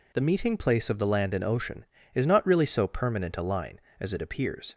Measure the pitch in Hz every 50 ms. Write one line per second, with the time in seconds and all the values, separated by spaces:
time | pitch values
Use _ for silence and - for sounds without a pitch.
0 | _ _ _ 127 135 156 185 196 - 233 226 - - 131 117 117 - - 107 101
1 | 107 101 104 101 98 95 101 92 92 98 113 123 - - - - - _ _ _
2 | - _ _ 127 127 156 190 - - 185 180 170 151 - - 120 101 90 - -
3 | 127 123 113 101 92 87 - - 87 92 98 92 78 53 50 - _ _ _ _
4 | 92 95 101 82 85 - - - 131 92 - - - - -